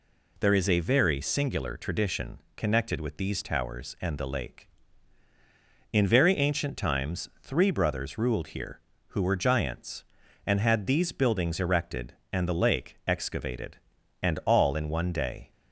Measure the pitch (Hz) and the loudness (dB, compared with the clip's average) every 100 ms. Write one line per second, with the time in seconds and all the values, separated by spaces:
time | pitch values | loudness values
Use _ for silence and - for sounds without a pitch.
0 | _ _ _ - 101 101 92 87 85 135 | _ _ _ 0 2 4 4 2 2 2
1 | 92 69 - - 143 85 64 55 - 85 | 2 0 -2 -2 -2 -2 -4 -6 -4 -2
2 | 101 - 58 55 _ - 107 110 113 73 | -2 -2 -6 -10 _ -6 0 0 0 -4
3 | 76 - 98 101 - 73 60 58 64 - | -4 -4 -4 -4 -4 -4 -4 -8 -12 -6
4 | 87 71 67 67 58 - - _ _ - | -4 -2 -4 -4 -6 -14 -20 _ _ -20
5 | _ _ _ _ _ _ _ _ _ 107 | _ _ _ _ _ _ _ _ _ 2
6 | 98 117 170 - 143 147 147 - 87 67 | 4 6 4 2 0 -2 -6 -2 -2 0
7 | 71 87 - _ - 139 202 131 80 69 | -2 -6 -8 _ -4 2 2 4 0 0
8 | 69 - 123 104 - - 58 - _ _ | -6 -2 0 0 -2 -8 -10 -12 _ _
9 | _ 104 92 95 127 127 71 57 - - | _ 0 0 2 2 2 0 -4 -12 -16
10 | _ _ _ _ - 104 113 110 95 147 | _ _ _ _ 0 2 4 2 2 0
11 | 175 - 131 95 85 82 87 87 - 64 | 0 2 2 2 0 0 2 0 0 -8
12 | 62 - _ 95 87 85 117 67 - - | -8 -14 _ -2 0 2 2 0 -4 -8
13 | - - - 73 71 60 55 - _ _ | -2 -2 -2 -6 -6 -8 -10 -14 _ _
14 | _ _ 90 80 - 113 73 76 76 80 | _ _ -2 0 2 4 4 2 -2 -2
15 | 87 82 64 53 55 _ _ | -2 -2 -4 -6 -14 _ _